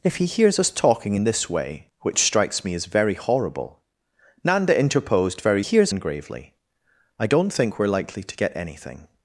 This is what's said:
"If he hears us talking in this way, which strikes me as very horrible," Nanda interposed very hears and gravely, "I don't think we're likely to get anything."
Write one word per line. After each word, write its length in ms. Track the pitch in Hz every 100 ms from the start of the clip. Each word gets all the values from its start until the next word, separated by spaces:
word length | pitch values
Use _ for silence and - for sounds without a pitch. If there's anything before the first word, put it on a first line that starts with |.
"If 140 | 180 -
he 80 |
hears 320 | 175 - 214 190
us 120 | 185
talking 460 | - 143 113 104
in 120 | 101
this 260 | 107 110 -
way, 400 | 85 67 76 - _
which 200 | 98 -
strikes 440 | - 107 101 -
me 100 | 95
as 120 | 87 -
very 280 | 107 107
horrible," 680 | 95 - 131 92 69 60 - _ _ _ _ _ _
Nanda 340 | - 196 185 160
interposed 640 | 139 139 - 98 92 -
very 240 | 110 101
hears 320 | 101 226 202
and 100 | 98
gravely, 540 | 85 73 - 62 69 _ _ _ _ _ _ -
"I 80 | 110
don't 240 | 151 196
think 260 | - 117 -
we're 100 | 101
likely 360 | 98 - -
to 120 | 95
get 200 | - 101
anything." 520 | - 85 73 65 65 78 _